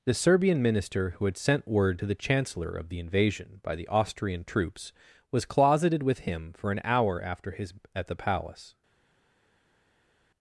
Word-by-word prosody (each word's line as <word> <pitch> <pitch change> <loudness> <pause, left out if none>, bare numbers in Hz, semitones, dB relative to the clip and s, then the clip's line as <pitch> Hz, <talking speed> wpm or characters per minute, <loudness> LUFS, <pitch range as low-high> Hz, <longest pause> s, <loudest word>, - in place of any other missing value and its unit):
The 125 -2 +2
Serbian 180 - +5
minister 100 -4 0
who 95 - -4
had 95 -2 -1
sent 140 0 +1
word 95 -5 +2
to 100 - -5
the 100 - -1
chancellor 130 - -1
of 80 - -9
the 90 0 -8
invasion 95 +2 0
by 85 - -3
the 85 +1 -10
Austrian 95 -3 -1
troops - - -4 0.4
was - - +1
closeted 150 +2 +4
with 130 -3 +1
him 80 -2 -7
for 100 - -5
an 100 - -2
hour 115 -7 +2
after 90 +2 -7
his 95 -1 -9 0.2
at - - -4
the - - -6
palace. - - -5
100 Hz, 165 wpm, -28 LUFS, 90-125 Hz, 0.4 s, Serbian